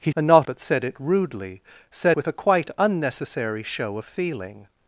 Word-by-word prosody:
He; 160 Hz, -, 0 dB
and 155 Hz, -1 st, 0 dB
not 160 Hz, -3 st, +8 dB
but 125 Hz, -, -8 dB
said 130 Hz, -, -1 dB
it 125 Hz, -, -5 dB
rudely; 120 Hz, -, -3 dB, 0.3 s
said 170 Hz, -2 st, +2 dB
with 145 Hz, -, -3 dB
a 160 Hz, -, -1 dB
quite 180 Hz, -5 st, +1 dB
unnecessary 135 Hz, -, -1 dB
show 105 Hz, -1 st, -5 dB
of -, -, -15 dB
feeling. 105 Hz, -, -7 dB
140 Hz, 185 wpm, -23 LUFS, 110-170 Hz, 0.3 s, not